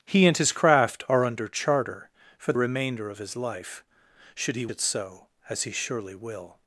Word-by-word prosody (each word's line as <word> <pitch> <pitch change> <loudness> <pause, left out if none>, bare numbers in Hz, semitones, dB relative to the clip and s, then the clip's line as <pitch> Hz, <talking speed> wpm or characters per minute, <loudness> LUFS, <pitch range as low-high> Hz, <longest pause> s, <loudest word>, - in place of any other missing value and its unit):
He 195 -2 +6
and 170 -3 +7
his 155 -3 +4
craft 145 -9 +5
are 130 -1 +4
under 115 -2 -4
charter 140 +1 -1 0.3
for - - -2
remainder 125 -2 -2
of 100 - -13
his 100 0 -10
life, 90 - -8 0.5
should - - -3
he 120 -1 -4
it - - -9
so 95 -2 -2 0.2
as - - -2
he - - -9
surely 100 -6 -5
will. 95 -5 -13
120 Hz, 180 wpm, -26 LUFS, 100-130 Hz, 0.5 s, and